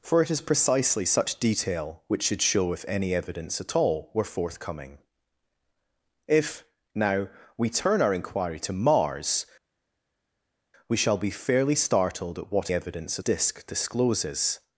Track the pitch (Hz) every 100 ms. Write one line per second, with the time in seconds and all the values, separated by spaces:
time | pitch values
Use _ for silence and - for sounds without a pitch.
0 | - 170 156 156 - 151 - 135 123 110
1 | 90 - - - 117 107 - 85 76 80
2 | _ 104 - 98 - 104 90 85 - 101
3 | 95 90 85 85 80 - - 165 135 80
4 | - 107 104 - 85 - - 78 67 69
5 | _ _ _ _ _ _ _ _ _ _
6 | _ _ - 156 151 - _ _ _ 107
7 | 107 98 98 - - - 117 - 185 208
8 | 117 92 - 101 90 80 - 95 127 147
9 | 76 67 76 - - - _ _ _ _
10 | _ _ _ _ _ _ _ _ _ 117
11 | - 104 101 - - 127 135 147 - 107
12 | 92 - 87 85 - 101 - 90 87 85
13 | 82 - - 90 - - - - - 120
14 | 123 107 78 90 - - _